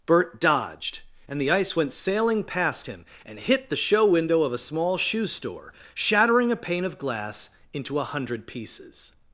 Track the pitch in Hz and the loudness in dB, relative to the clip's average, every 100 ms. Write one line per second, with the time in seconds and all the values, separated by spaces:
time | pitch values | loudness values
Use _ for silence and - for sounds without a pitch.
0 | - 170 175 110 165 139 98 80 - - | 4 2 2 0 2 2 -2 -8 -10 -10
1 | - - - 143 139 185 185 170 143 - | -20 -20 -10 -4 0 2 2 0 0 0
2 | - 202 226 220 - 180 165 - - 92 | 0 0 0 -2 -2 -2 -2 -2 -6 -10
3 | - - - 107 110 254 262 143 - 208 | -18 -20 -18 -10 2 2 2 -2 4 6
4 | 214 170 160 165 143 120 - 156 175 185 | 6 4 4 2 2 -2 -4 -2 -2 0
5 | - 220 202 - 120 85 71 - - - | 0 0 -2 -4 -6 -10 -16 -20 -14 0
6 | - 208 233 233 240 233 202 175 180 147 | 2 4 4 4 2 0 -2 -2 -2 -4
7 | 135 110 107 - - _ - 147 131 143 | -4 -4 -4 -4 -6 _ -10 -8 -4 -4
8 | 131 143 120 117 113 123 107 - - - | -2 -4 -4 -6 -8 -10 -6 -8 -8 -12
9 | - _ _ | -12 _ _